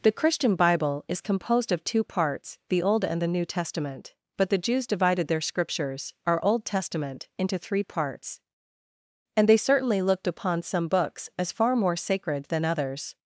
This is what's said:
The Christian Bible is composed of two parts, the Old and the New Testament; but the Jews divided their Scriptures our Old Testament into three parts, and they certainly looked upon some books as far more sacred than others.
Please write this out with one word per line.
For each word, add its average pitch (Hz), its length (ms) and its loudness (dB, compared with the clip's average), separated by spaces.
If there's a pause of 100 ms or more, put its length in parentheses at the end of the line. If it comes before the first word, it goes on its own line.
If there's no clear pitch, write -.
The 220 80 8
Christian 269 440 2
Bible 160 520 2
is - 140 -4
composed 233 500 0
of 170 120 0
two 220 200 0
parts, - 540 -2 (120)
the 180 120 2
Old 196 240 2
and 170 160 -2
the 170 60 0
New 175 180 0
Testament; 147 720 -6 (200)
but 190 140 2
the 196 80 2
Jews 240 300 0
divided 180 400 2
their 160 140 0
Scriptures 143 760 -4 (100)
our 170 180 2
Old - 220 0
Testament 151 720 -4
into 185 200 -2
three 196 260 -2
parts, - 560 -6 (960)
and 214 140 4
they 220 80 10
certainly 254 440 2
looked 190 240 0
upon 175 360 -2
some 170 260 -2
books - 500 -2
as 180 140 -4
far 247 240 0
more 180 220 2
sacred 156 480 -2
than 160 180 -2
others. 143 520 -4 (220)